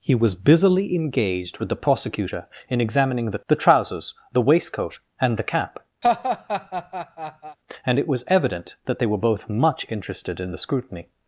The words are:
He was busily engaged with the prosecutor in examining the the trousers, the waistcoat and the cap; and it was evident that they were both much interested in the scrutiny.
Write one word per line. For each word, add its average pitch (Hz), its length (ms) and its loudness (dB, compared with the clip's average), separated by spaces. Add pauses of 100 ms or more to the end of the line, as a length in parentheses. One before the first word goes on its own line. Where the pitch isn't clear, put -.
He 135 120 2
was 110 180 4
busily 185 600 4
engaged 104 640 -2
with 98 100 -4
the 107 60 0
prosecutor 104 720 -2 (220)
in 123 120 0
examining 120 480 0
the 101 180 -6
the - 80 4
trousers, 104 580 2 (200)
the 123 80 4
waistcoat 117 580 0 (200)
and 120 180 0
the 110 120 -4
cap; - 300 -4 (2000)
and 127 140 2
it 147 100 0
was 131 200 -2
evident 123 580 0
that 123 140 -4
they 127 60 0
were 107 120 0
both 107 300 0
much 123 400 0
interested 95 540 -6
in 92 100 -6
the 90 60 -8
scrutiny. 92 500 -6 (200)